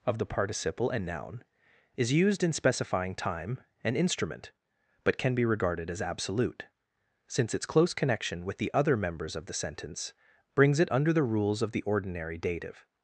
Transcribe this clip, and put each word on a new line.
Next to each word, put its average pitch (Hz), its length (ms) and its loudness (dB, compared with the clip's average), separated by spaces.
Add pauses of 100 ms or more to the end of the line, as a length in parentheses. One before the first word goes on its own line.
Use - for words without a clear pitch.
of 117 120 0
the 110 80 -2
participle 104 640 -2
and 107 160 -2
noun, 85 380 -8 (540)
is 123 160 0
used 185 300 4
in 170 100 2
specifying 95 640 0
time, 90 440 -4 (240)
and 117 140 0
instrument, 87 540 -2 (520)
but - 140 2
can 127 180 0
be 123 100 4
regarded 87 440 0
as 87 120 -6
absolute, 95 640 -2 (600)
since - 260 0
its - 120 -4
close 170 280 4
connection 101 520 -2
with 95 120 -4
the 104 160 -2
other 143 220 4
members 85 400 -4
of 82 100 -6
the - 80 -10
sentence - 600 -8 (420)
brings 139 240 6
it 170 120 2
under 147 220 2
the 160 100 4
rules 107 400 2
of 104 100 -2
the - 100 -2
ordinary 87 560 -2
Dative. - 480 -6 (180)